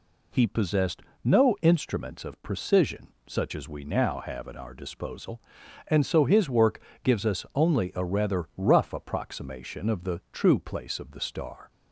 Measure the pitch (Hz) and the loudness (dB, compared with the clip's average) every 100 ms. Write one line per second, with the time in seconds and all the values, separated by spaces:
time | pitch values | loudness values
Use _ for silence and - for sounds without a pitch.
0 | _ _ _ - 117 - 92 101 92 - | _ _ _ 0 2 2 0 0 0 -4
1 | - _ 117 196 277 202 165 170 - 85 | -18 _ 2 4 4 4 2 2 0 -6
2 | 65 - 76 - - 98 - 196 160 - | -6 -10 -12 -12 -8 -8 2 2 2 -4
3 | - _ - - 80 78 71 73 71 104 | -16 _ -6 -4 -4 -6 -8 -10 -4 -2
4 | 117 65 - 62 62 - 64 64 - - | 0 -4 -8 -10 -10 -12 -14 -12 -14 -8
5 | - 64 - 117 _ - - - - 156 | -8 -8 -12 -12 _ -20 -20 -20 0 0
6 | 139 165 131 208 147 120 110 - - - | 4 2 6 4 4 4 4 2 -20 -4
7 | - 110 110 98 - 139 165 139 92 - | 0 2 0 -2 -4 0 2 2 0 -2
8 | 90 98 107 92 82 - 95 160 - 76 | -2 0 0 -2 -4 -2 4 4 2 -10
9 | - - - - 67 65 - - 101 101 | -6 -6 -6 -10 -10 -10 -10 -4 -2 -2
10 | 90 85 _ - 190 120 - 82 - - | -2 -6 _ 0 2 2 0 -8 -8 -10
11 | 71 69 - - 65 62 - _ _ | -10 -10 -8 -8 -10 -12 -20 _ _